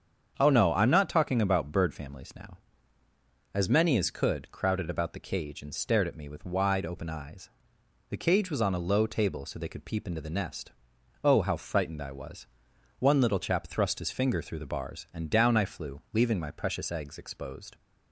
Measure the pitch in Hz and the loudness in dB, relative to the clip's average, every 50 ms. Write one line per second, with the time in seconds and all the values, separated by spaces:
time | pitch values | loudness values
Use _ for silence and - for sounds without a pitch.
0 | _ _ _ _ _ _ _ - 139 147 139 120 98 85 71 78 104 120 151 185 | _ _ _ _ _ _ _ 2 4 6 8 8 6 6 4 4 4 4 4 4
1 | 190 - - 170 151 - 131 117 107 90 92 85 71 73 78 98 92 82 - - | 2 2 2 0 2 2 2 2 4 4 2 2 2 2 2 2 2 2 0 -6
2 | 73 67 69 67 - - - - - - 85 - _ _ _ _ _ _ _ _ | -10 -10 -10 -12 -12 -14 -14 -14 -14 -14 -14 -18 _ _ _ _ _ _ _ _
3 | _ _ _ _ _ _ _ _ _ _ - 101 95 90 123 156 170 175 139 98 | _ _ _ _ _ _ _ _ _ _ -2 0 2 4 4 4 4 4 2 2
4 | 87 - - - - 113 85 71 - - - - - 95 92 92 87 80 85 85 | 2 -2 -2 0 0 0 0 -2 -6 -12 -8 -2 0 0 0 0 -2 -4 -2 -2
5 | 85 82 - 82 - - - 92 78 73 78 - 73 73 - - - - 113 107 | -2 -4 -4 -12 -8 -4 -4 -4 -4 -4 -10 -10 -12 -10 -8 -8 -2 0 2 2
6 | 92 85 - 80 73 71 73 73 - 90 87 92 98 98 98 98 92 82 90 - | 2 0 -4 -8 -10 -10 -10 -10 -8 -2 0 0 2 2 2 0 -2 -4 -6 -6
7 | - 82 80 76 69 73 - - - - _ _ _ _ _ _ _ _ _ _ | -6 -6 -6 -6 -8 -10 -14 -16 -18 -20 _ _ _ _ _ _ _ _ _ _
8 | _ _ 107 - - 165 180 214 190 185 160 120 110 98 92 87 85 87 98 107 | _ _ -8 -2 2 2 2 2 2 0 0 0 2 2 2 0 2 2 4 4
9 | 110 110 - - 107 95 73 71 69 - - 85 80 80 - 71 - - 110 107 | 4 2 2 0 0 0 0 -4 -8 -8 -6 -6 -6 -4 -6 -8 -6 -4 -4 -4
10 | - 95 85 80 71 76 80 98 92 - - - - - _ _ _ _ _ _ | -2 -2 -4 -4 -4 -2 -2 -2 -2 -4 -6 -12 -14 -16 _ _ _ _ _ _
11 | _ _ _ _ - 147 139 110 87 98 87 78 - - - 101 92 71 80 76 | _ _ _ _ 2 4 4 4 4 2 -2 -2 -4 0 0 0 0 0 -4 -6
12 | 71 69 67 67 69 73 - - - _ _ _ _ _ _ _ _ _ _ _ | -6 -8 -8 -10 -10 -12 -12 -16 -18 _ _ _ _ _ _ _ _ _ _ _
13 | 123 135 147 143 127 110 104 90 - - 92 87 - - - - 101 92 - - | 2 4 4 6 4 4 2 0 0 0 -2 -2 -2 -4 0 0 0 0 -2 -6
14 | - - - - 131 135 104 85 - - 85 78 76 69 76 71 65 71 73 - | -6 -8 -4 -2 0 0 0 0 -2 -4 -8 -8 -6 -4 -4 -4 -4 -6 -10 -12
15 | - _ - 85 82 78 - 110 117 123 117 110 101 - - - 82 71 69 71 | -16 _ -8 -6 -4 0 2 4 4 4 4 2 0 0 -4 -8 -8 -8 -8 -10
16 | _ _ - 110 123 117 113 90 78 73 - - - 95 - - - - 87 80 | _ _ 0 2 2 2 2 -2 -2 -6 -6 -4 -4 -4 -2 -4 -6 -4 -4 -4
17 | 76 73 - - - - - - 71 67 67 - - - - _ _ _ _ _ | -6 -8 -12 -14 -14 -14 -10 -8 -8 -8 -8 -10 -14 -18 -20 _ _ _ _ _
18 | _ _ | _ _